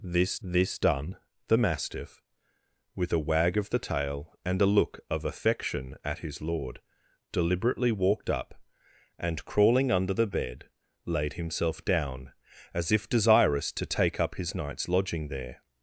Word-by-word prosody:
This 90 +1 +1
this 90 0 +1
done, 75 +7 0 0.3
the 115 - +6
mastiff, 100 -10 -2 0.7
with 90 -1 -2
a 85 - +3
wag 80 +4 +2
of 105 -1 -1
the - - +2
tail, 70 +2 -4
and 90 +2 0
a 100 0 +5
look 105 - +2
of - - -2
affection 65 0 -2
at - - -3
his - - -7
lord, 75 -5 -4 0.5
deliberately 95 +8 +2
walked 100 0 +1
up, - - -2 0.6
and 85 -3 -3
crawling 125 +5 +4
under 95 -1 +2
the 115 +4 +2
bed, 60 -10 -5 0.4
laid 75 -3 -1
himself 80 -1 -2
down, 70 -7 -1 0.4
as 85 -1 -2
if 110 0 +2
desirous 110 - +5
to - - -3
take - - +1
up - - -1
his 90 -2 -4
night's 75 -1 -4
lodging 90 -4 0
there. 65 -3 -8
85 Hz, 150 wpm, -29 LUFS, 75-100 Hz, 0.7 s, the